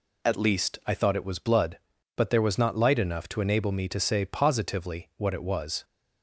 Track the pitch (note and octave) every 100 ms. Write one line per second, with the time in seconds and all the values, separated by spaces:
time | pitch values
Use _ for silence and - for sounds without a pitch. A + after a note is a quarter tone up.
0 | _ _ A#2 G#2 G#2+ F#2+ - - - G2+
1 | G#2 F#2+ F#2+ F2+ - A2+ E2+ - _ _
2 | _ - A2+ A#2 A2 G2 A#2 A2 A#2+ C#3
3 | F2+ E2+ - - G2+ G#2+ G2+ G2 F#2 G2
4 | - G#2+ F#2+ - D3 A#2+ G2+ G2 F2 E2+
5 | - _ G2+ F2+ F2+ F#2 D#2 - - _
6 | _ _